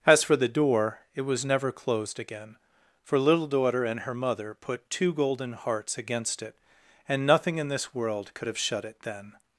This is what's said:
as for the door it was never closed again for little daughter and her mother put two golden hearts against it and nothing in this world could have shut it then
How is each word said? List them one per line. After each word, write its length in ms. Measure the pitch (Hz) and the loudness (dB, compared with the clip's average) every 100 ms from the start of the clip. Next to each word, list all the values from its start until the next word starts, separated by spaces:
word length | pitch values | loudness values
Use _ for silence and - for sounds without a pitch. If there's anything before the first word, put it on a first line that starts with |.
as 180 | - 156 | 8 6
for 120 | - | 6
the 120 | 143 123 | 4 4
door 520 | 135 147 113 107 - _ | 2 2 4 0 -4 _
it 80 | - | -10
was 240 | 135 127 | -4 -2
never 260 | 135 135 135 | 0 0 0
closed 480 | - - 113 107 - | -4 -2 -2 -2 -10
again 360 | 113 107 107 110 _ _ _ _ | -12 -14 -16 -20 _ _ _ _
for 160 | - 143 | -2 4
little 280 | 139 165 151 | 6 4 4
daughter 380 | 135 127 123 | 2 2 2
and 160 | 120 113 | -2 -4
her 140 | 131 | -6
mother 380 | 123 127 110 107 | -4 -2 -4 -6
put 360 | 107 - 123 _ | -10 -8 -8 _
two 240 | - 180 | -2 0
golden 400 | 151 139 131 127 | 2 0 0 -6
hearts 440 | 117 - 110 - - | -6 -4 -4 -4 -8
against 440 | 110 117 113 - | -4 -4 -4 -8
it 140 | 110 _ _ _ _ _ - | -10 _ _ _ _ _ -4
and 180 | 139 | -2
nothing 320 | 139 156 180 160 | 4 4 4 -4
in 100 | 143 | -4
this 260 | 139 - | -6 -6
world 400 | 127 113 104 101 | -6 -4 -4 -8
could 140 | - 120 | -8 -8
have 120 | 110 | -4
shut 260 | - 107 | -4 -4
it 180 | 107 - | -8 -12
then 300 | 117 101 101 - _ | -12 -12 -16 -20 _